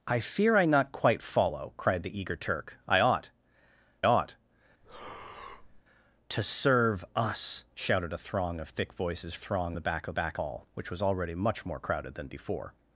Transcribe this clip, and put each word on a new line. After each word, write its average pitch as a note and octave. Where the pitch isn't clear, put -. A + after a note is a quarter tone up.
"I B2
fear G#3+
I F#3
not D3
quite A#2
follow," D#2
cried F#2
the G2
eager F#2
Turk. -
"I F#2+
ought G#2
ought?" G2+
"To A2
serve A#2
us," -
shouted F2
a E2+
throng F2
of D#2
thick -
voices E2+
throng F2+
the F2
back E2
of F2
back E2
hall, D2
which -
was F2
already F2+
much G#2
more D2+
crowded C#2
than D2
before. C#2